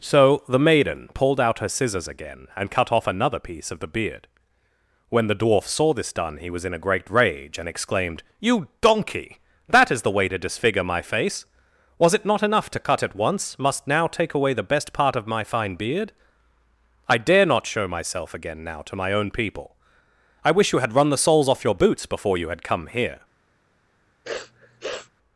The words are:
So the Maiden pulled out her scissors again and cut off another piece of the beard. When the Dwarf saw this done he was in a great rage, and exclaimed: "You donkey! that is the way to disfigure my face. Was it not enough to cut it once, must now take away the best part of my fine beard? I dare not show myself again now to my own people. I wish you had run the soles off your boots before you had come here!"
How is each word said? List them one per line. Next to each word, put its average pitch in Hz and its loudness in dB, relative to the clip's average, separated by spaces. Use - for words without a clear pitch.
So 139 6
the 127 2
Maiden 127 2
pulled 135 2
out 117 0
her 107 -4
scissors 98 -4
again 71 -16
and 98 -6
cut 123 0
off 113 2
another 107 -2
piece 82 -12
of 87 -12
the 98 -10
beard. 87 -6
When 113 2
the 104 0
Dwarf 104 2
saw 156 0
this 110 -6
done 80 -6
he 85 -12
was 87 -6
in 90 -4
a 85 -8
great 92 -2
rage, 82 0
and 82 -8
exclaimed: 87 -4
"You 220 0
donkey! 214 0
that 247 6
is 123 -2
the 110 0
way 98 2
to - -4
disfigure 98 0
my 87 -2
face. 139 -4
Was 170 4
it 202 -4
not 202 0
enough 208 0
to - -6
cut - 0
it 113 -6
once, 104 -2
must 135 -2
now 156 0
take - -4
away 135 0
the 104 -4
best 147 -2
part 135 0
of 107 -4
my 110 -2
fine 104 -4
beard? 147 -6
I 120 4
dare 185 6
not 131 0
show 104 -4
myself 85 -6
again 80 -12
now 80 -12
to - -14
my 95 -2
own 101 0
people. - -8
I 143 4
wish 190 4
you 165 2
had 110 -2
run 143 6
the 135 2
soles 156 4
off 127 0
your 110 2
boots 175 2
before 95 -2
you 85 -2
had 82 -8
come 87 -4
here!" 92 -4